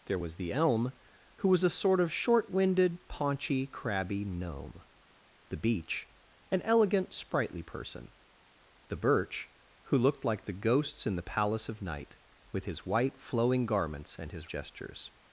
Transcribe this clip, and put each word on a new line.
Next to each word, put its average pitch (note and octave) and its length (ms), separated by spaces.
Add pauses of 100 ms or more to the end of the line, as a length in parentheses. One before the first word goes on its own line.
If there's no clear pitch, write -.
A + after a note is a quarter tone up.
There F#2+ 140
was E2+ 200
the F2 160
Elm, B2+ 400 (440)
who F#3+ 120
was F3+ 140
a F3+ 60
sort F#3+ 320
of E3+ 120
short A#3 360
winded, F#3 600
paunchy, C#3 580
crabby G2+ 560
gnome; F2 600 (680)
the F#2+ 80
Beech, F2+ 500 (440)
an F#3 100
elegant, G3+ 520
sprightly - 480
person; - 500 (760)
the - 80
Birch, A2 560 (320)
who - 140
looked B2+ 260
like A2 220
the G2+ 80
ghosts A2+ 520
in G2 120
the F2 120
Palace G#2+ 380
of G#2+ 140
Night, E2 360 (360)
with F#2+ 100
his E2+ 220
white A#2+ 340
flowing B2+ 460
garments E2 520
and E2 140
his D#2+ 180
gestures. - 680 (200)